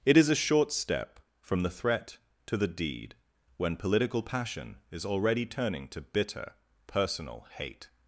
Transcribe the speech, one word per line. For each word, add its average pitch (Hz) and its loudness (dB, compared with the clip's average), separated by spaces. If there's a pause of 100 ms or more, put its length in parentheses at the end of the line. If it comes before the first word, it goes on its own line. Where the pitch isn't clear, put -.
It 156 8
is 156 8
a 156 4
short 151 2
step - -4 (200)
from 90 0
the 90 0
threat - -2 (300)
to 110 -2
the 101 2
deed 73 -6 (440)
when 85 0
political 110 2
passion 113 -8 (120)
is 85 -10
already 107 2
turning 98 -4
to - -10
bitter - -4 (340)
personal 73 -2 (120)
hate. - -12 (200)